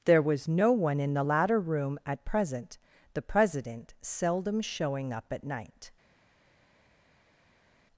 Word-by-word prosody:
There 170 -2 +9
was 150 -1 0
no 190 +8 +5
one 160 -12 +2
in 140 0 0
the 140 -1 +1
latter 155 +10 +3
room 145 -6 -2
at 140 -1 -6
present, 160 - -3 0.4
the - - -4
president 140 - 0
seldom 190 +5 -1
showing 140 - -3
up 115 - -8
at - - -6
night. - - -10
155 Hz, 130 wpm, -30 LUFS, 140-190 Hz, 0.4 s, There